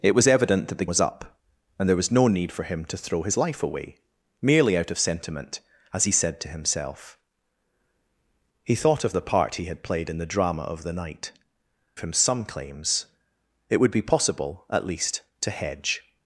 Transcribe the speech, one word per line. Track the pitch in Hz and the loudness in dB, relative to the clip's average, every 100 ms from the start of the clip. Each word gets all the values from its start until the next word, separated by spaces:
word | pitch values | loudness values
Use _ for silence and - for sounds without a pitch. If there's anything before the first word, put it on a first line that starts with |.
It | 98 | 6
was | 110 131 | 6 6
evident | 131 117 95 - | 4 4 2 0
that | 90 | -4
the | 95 | -2
was | 87 | 2
up, | 85 - - _ _ _ _ - | 0 -2 -20 _ _ _ _ -2
and | 95 | 2
there | 90 | 2
was | 92 | 4
no | 123 123 | 4 6
need | 95 87 | 4 -2
for | - | -6
him | 82 85 | -6 -6
to | 82 95 | -6 -10
throw | - 85 | -4 -4
his | 95 98 | -2 0
life | 165 147 | -2 -2
away, | 76 73 71 - _ _ _ _ | -6 -6 -10 -16 _ _ _ _
merely | 131 156 127 90 | 4 6 6 4
out | 82 | 0
of | 85 | -2
sentiment | - 85 - 76 - - _ _ _ | -2 -2 -6 -8 -10 -14 _ _ _
as | 95 | -2
he | 113 | 2
said | - 82 78 | 2 0 -4
to | - | -10
himself. | 80 78 80 69 67 - - _ _ _ _ _ _ _ _ _ _ _ _ _ _ | -6 -4 -4 -6 -10 -18 -20 _ _ _ _ _ _ _ _ _ _ _ _ _ _
He | - | 0
thought | 117 156 151 | 4 4 2
of | 110 | 0
the | 90 | -2
part | - 98 67 | 2 2 2
he | - | -2
had | 85 82 | -8 -8
played | - 85 82 | -4 -4 -2
in | 82 | -6
the | 82 | -2
drama | 98 90 80 | 0 0 0
of | - 80 | -6 -6
the | 82 | -6
night. | 87 82 73 - _ _ _ _ _ _ - | -8 -8 -12 -16 _ _ _ _ _ _ -12
Him | 85 | -4
some | - - 127 107 | 0 0 0 -4
claims; | - 69 71 78 - - _ _ _ _ _ _ | -10 -12 -8 -4 -4 -6 _ _ _ _ _ _
it | 92 | 4
would | 120 | 4
be | 110 | 2
possible | - 160 - 87 71 95 _ | 2 0 0 -2 -6 -8 _
at | 104 92 | -4 -2
least | 85 - - _ _ | -4 -4 -6 _ _
to | - | -8
hedge. | - 80 69 - - _ _ | -4 -8 -6 -6 -6 _ _